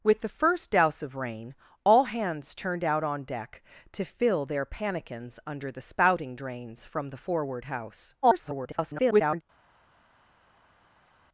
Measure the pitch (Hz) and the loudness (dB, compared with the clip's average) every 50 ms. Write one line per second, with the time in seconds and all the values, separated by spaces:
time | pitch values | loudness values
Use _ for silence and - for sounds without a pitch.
0 | _ 214 214 - - 208 - - 311 330 359 339 - - - 185 165 156 147 - | _ 4 4 4 0 -10 -2 2 2 2 4 2 -2 2 4 4 4 4 2 -2
1 | 156 131 131 135 131 120 113 110 113 123 139 _ _ _ _ _ _ 196 220 247 | -8 -8 -6 -8 -6 -6 -8 -10 -12 -14 -16 _ _ _ _ _ _ 6 8 8
2 | 269 - 214 233 214 180 160 151 139 - - - - 185 180 175 170 156 151 156 | 6 2 -2 -2 -2 -2 -2 -4 -6 -10 -10 -6 -4 -4 -2 0 0 0 0 0
3 | 156 151 147 143 135 - 135 117 110 - - - _ _ - - _ _ - - | 0 -2 -4 -6 -6 -8 -8 -8 -8 -10 -16 -20 _ _ -20 -20 _ _ -8 -8
4 | 190 - _ _ 240 240 196 156 139 135 151 143 139 _ - - 208 208 185 160 | -8 -8 _ _ 2 2 2 2 0 -2 -2 -4 -4 _ -6 -6 -4 -4 -4 -6
5 | - - 127 117 120 123 - - _ 156 147 143 139 135 123 131 123 - - - | -8 -8 -12 -12 -10 -10 -12 -10 _ -10 -10 -8 -8 -8 -8 -8 -8 -6 2 4
6 | 180 185 185 170 156 127 127 123 139 131 123 123 123 113 113 - - - - 160 | 4 4 4 2 -2 -10 -10 -8 -8 -8 -8 -8 -10 -12 -12 -12 -14 -6 -6 -6
7 | 143 143 139 131 - - 175 160 147 135 131 123 - 135 143 120 113 107 - - | -6 -6 -10 -10 -4 -2 -2 -2 -2 -2 -6 -8 -8 -8 -8 -8 -8 -8 -8 -8
8 | - - _ _ - 247 370 349 - - 143 135 - - - - 160 - 151 147 | -10 -10 _ _ 4 4 4 4 0 -8 -6 -6 -6 -6 -4 -6 -4 -4 -2 0
9 | 254 247 214 208 156 151 156 170 _ _ _ _ _ _ _ _ _ _ _ _ | 2 6 6 6 4 4 0 -2 _ _ _ _ _ _ _ _ _ _ _ _
10 | _ _ _ _ _ _ _ _ _ _ _ _ _ _ _ _ _ _ _ _ | _ _ _ _ _ _ _ _ _ _ _ _ _ _ _ _ _ _ _ _
11 | _ _ _ _ _ _ | _ _ _ _ _ _